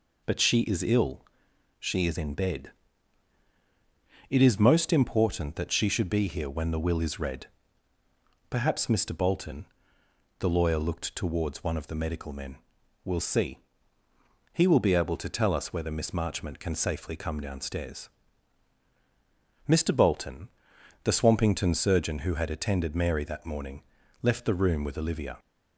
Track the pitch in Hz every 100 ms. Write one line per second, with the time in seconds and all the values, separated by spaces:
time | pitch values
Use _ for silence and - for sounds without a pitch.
0 | _ _ - 101 - 120 - 90 - 120
1 | 73 65 _ _ _ _ _ _ - 95
2 | 85 80 76 73 95 71 69 _ _ _
3 | _ _ _ _ _ _ _ _ _ _
4 | _ - - 135 131 101 110 165 - 156
5 | 123 110 110 - 76 - 87 - 104 -
6 | 92 104 101 80 71 73 82 80 85 82
7 | 82 - 76 65 - _ _ _ _ _
8 | _ _ _ _ _ 120 131 - - 107
9 | - 82 92 95 - 69 - _ _ _
10 | _ _ _ _ 92 87 85 80 78 82
11 | - - 90 82 78 - 82 82 - 78
12 | 80 80 78 71 67 67 _ _ _ _
13 | 95 87 - 120 85 - _ _ _ _
14 | _ _ _ _ _ - 185 143 98 87
15 | 82 82 82 - 107 78 - 87 80 78
16 | - 87 82 - 78 69 - 78 - 78
17 | - 80 82 78 71 69 - 85 67 -
18 | - _ _ _ _ _ _ _ _ _
19 | _ _ _ _ _ _ - 160 - 131
20 | 95 73 - 65 101 _ _ _ - _
21 | - - 117 110 107 92 90 80 101 95
22 | 82 76 90 80 82 87 - 95 82 80
23 | 87 78 76 76 82 73 69 69 _ _
24 | _ _ 120 117 - 92 95 78 73 71
25 | 78 78 69 64 _ _ _